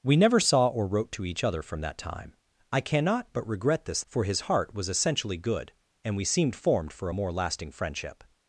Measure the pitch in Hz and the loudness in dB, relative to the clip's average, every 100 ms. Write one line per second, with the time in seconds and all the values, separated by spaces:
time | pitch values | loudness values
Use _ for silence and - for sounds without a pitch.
0 | 127 151 214 240 - 139 123 123 98 104 | 4 6 6 6 6 6 4 2 2 0
1 | 110 - 90 85 117 82 - 80 78 - | 0 -4 -4 -2 -2 -2 -6 -6 -6 -6
2 | - - - _ _ _ _ 135 - 151 | -10 -10 -14 _ _ _ _ -4 0 0
3 | 160 240 - - 113 104 123 156 - 82 | 2 0 -4 -8 -4 -2 0 0 -2 -6
4 | - 127 98 95 - 160 82 104 92 92 | -4 -2 0 -2 0 0 0 -6 -4 0
5 | 170 143 107 90 117 95 - _ _ _ | 0 -2 -4 -4 -2 -2 -4 _ _ _
6 | 113 101 95 - 151 - 175 113 76 - | -4 -2 0 2 0 0 0 0 0 -6
7 | 92 90 98 87 87 - 80 - 85 71 | -6 -2 -2 -2 -4 -4 -10 -6 -6 -6
8 | 73 - - _ | -12 -14 -20 _